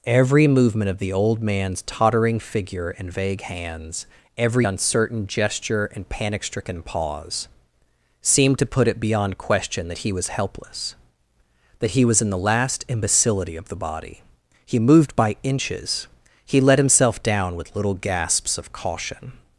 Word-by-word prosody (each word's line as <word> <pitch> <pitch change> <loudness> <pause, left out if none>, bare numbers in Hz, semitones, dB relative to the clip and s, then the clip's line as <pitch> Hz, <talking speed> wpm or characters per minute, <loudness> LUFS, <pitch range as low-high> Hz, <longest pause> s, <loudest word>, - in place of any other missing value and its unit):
Every 130 +5 +5
movement 120 -7 +3
of 95 - -4
the 95 -1 -5
old 110 +4 +1
man's 95 -3 -3
tottering 115 0 +2
figure 95 -5 -6
and 90 -3 -11
vague 95 +2 -5
hands, 85 -3 -9 0.3
every 120 0 +2
uncertain 110 +2 0
gesture 105 0 -2
and 100 -3 -12
panic 105 -2 -5
stricken 85 -2 -8
pause, - - -6 0.7
seemed 135 -2 +5
to - - +2
put 120 -3 +1
it 115 - -3
beyond 105 -4 -1
question - - -2
that 85 -2 -9
he 105 - -4
was 90 -2 -3
helpless, - - -7 0.8
that - - -1
he 130 - +3
was 115 -4 +5
in 110 - -1
the 95 - -2
last 115 +7 0
imbecility 105 -6 +2
of 80 - -13
the - - -9
body. 80 0 -9 0.4
He 125 - -1
moved 150 +4 +6
by 110 -2 +1
inches, 135 -1 -3 0.4
he 140 - +3
let 135 0 +7
himself 130 -5 +5
down 100 -5 -1
with 85 - -11
little 100 -1 -2
gasps 90 -3 0
of - - -13
caution. - - -8
105 Hz, 155 wpm, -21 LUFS, 95-120 Hz, 0.8 s, let